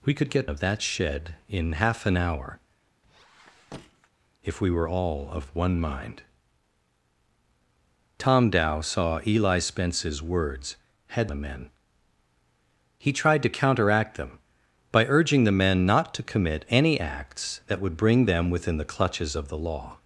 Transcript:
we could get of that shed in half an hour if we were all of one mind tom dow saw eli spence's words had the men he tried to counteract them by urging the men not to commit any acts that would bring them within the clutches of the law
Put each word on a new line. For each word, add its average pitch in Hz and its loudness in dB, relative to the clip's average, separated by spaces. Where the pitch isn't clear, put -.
we 147 0
could 139 -4
get 131 -2
of 76 -8
that 98 -2
shed 80 -4
in 82 -4
half 110 0
an 92 4
hour 85 -4
if - -6
we 98 2
were 82 0
all 82 -2
of - -10
one 87 0
mind 78 -8
tom 127 4
dow 80 2
saw 82 -2
eli 104 2
spence's 85 -4
words 80 -4
had 107 -4
the 76 -8
men 69 -10
he 139 -2
tried 156 2
to 117 0
counteract 110 2
them 71 -10
by 110 6
urging 143 4
the 104 6
men 95 4
not 120 2
to - -10
commit 82 -2
any 147 4
acts - -8
that 95 -4
would 95 -4
bring 113 4
them 87 2
within 85 -2
the 76 -6
clutches 87 -2
of 73 -6
the 78 -8
law 78 -8